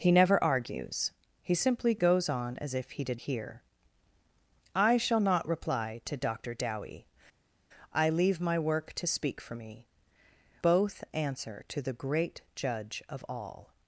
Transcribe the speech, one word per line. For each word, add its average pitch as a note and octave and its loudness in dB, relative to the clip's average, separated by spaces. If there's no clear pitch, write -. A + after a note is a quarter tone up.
He F3 6
never F3+ 6
argues: A#2+ -2
he F3 0
simply A#3+ 2
goes F3+ 4
on B2 -4
as C3 -6
if B2+ -4
he C#3 -6
did B2 -4
hear. A#2 -6
I A3 4
shall A3+ 2
not F#3 2
reply A#2 -2
to C#3 -6
Doctor A#2 -4
Dowie. G#2+ -6
I D#3 4
leave F3 4
my E3+ 0
work D#3 -2
to - -6
speak - -2
for - -10
me. A2 -12
Both F#3 2
answer C3+ -6
to C#3 -6
the C3 -4
Great D3+ -2
Judge A2 -6
of C#3 -10
all.'' A2+ -10